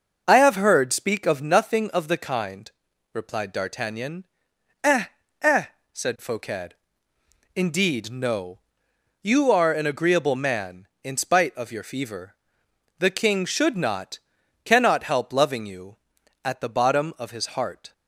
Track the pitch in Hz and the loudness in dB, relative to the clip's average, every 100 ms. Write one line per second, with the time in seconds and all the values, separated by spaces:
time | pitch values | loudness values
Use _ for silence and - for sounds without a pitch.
0 | _ _ - 233 277 190 208 165 127 - | _ _ 6 8 8 4 4 4 2 -2
1 | 202 202 170 143 151 185 214 220 214 180 | -2 -2 -2 -2 2 2 2 -4 -2 -4
2 | 156 170 - 127 101 98 107 _ _ _ | -2 -4 -2 -4 -4 -10 -18 _ _ _
3 | _ 113 - 113 101 101 95 - 113 110 | _ -10 -6 -6 -6 -6 -6 -6 -8 -6
4 | 131 170 - _ _ _ _ _ 285 269 | -10 -10 -16 _ _ _ _ _ 0 0
5 | 185 _ _ _ 294 254 147 _ _ - | -2 _ _ _ 2 2 -2 _ _ -6
6 | 131 113 - 110 - 101 87 _ _ _ | -6 -6 -8 -8 -6 -10 -10 _ _ _
7 | _ _ _ _ _ - 180 151 196 123 | _ _ _ _ _ -4 -2 0 0 -2
8 | 107 127 127 107 90 92 _ _ _ _ | -6 -6 -4 -4 -6 -16 _ _ _ _
9 | _ _ 196 262 277 190 165 156 151 139 | _ _ 0 2 4 4 4 0 -2 0
10 | 165 175 143 131 139 113 95 92 95 _ | 2 2 2 0 -2 -4 -6 -14 -20 _
11 | 131 135 - 180 165 - 117 110 - 131 | -10 -8 2 2 2 -4 -10 -10 -8 -8
12 | 127 98 95 _ _ _ _ _ _ _ | -8 -10 -14 _ _ _ _ _ _ _
13 | 185 190 220 196 180 - 311 208 127 95 | 0 2 0 0 -2 0 0 2 -2 -2
14 | 95 - _ _ _ _ - 233 233 151 | -8 -18 _ _ _ _ 2 4 4 2
15 | - 135 117 131 147 127 104 92 95 _ | 0 -2 0 2 2 0 -10 -14 -16 _
16 | _ _ _ _ 131 127 120 113 123 143 | _ _ _ _ -8 -6 -4 2 4 2
17 | 156 - 120 120 - - 110 82 - _ | -2 -8 -12 -8 -8 -6 -6 -8 -20 _